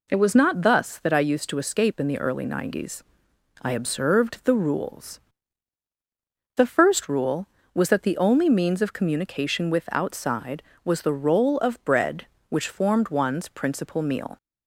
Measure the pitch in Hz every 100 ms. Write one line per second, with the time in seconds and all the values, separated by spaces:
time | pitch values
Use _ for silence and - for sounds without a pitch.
0 | _ 196 208 247 311 226 196 233 - -
1 | 165 151 147 151 - 143 - - 220 -
2 | 143 139 - 131 - 69 - 78 71 -
3 | _ _ _ _ _ _ 127 120 120 -
4 | 135 208 233 - - 247 156 147 - -
5 | - - _ _ _ _ _ _ _ _
6 | _ _ _ _ _ - 247 - 359 381
7 | - 139 131 147 196 _ _ - 180 202
8 | 202 - 190 262 349 208 175 185 208 -
9 | 175 151 185 - 143 - 170 165 - -
10 | - - 139 117 123 151 _ _ 175 170
11 | 156 143 147 175 262 285 247 240 - 127
12 | 78 170 - _ _ 156 - - 196 220
13 | 214 143 131 143 - - 139 143 147 165
14 | 151 135 - - _ _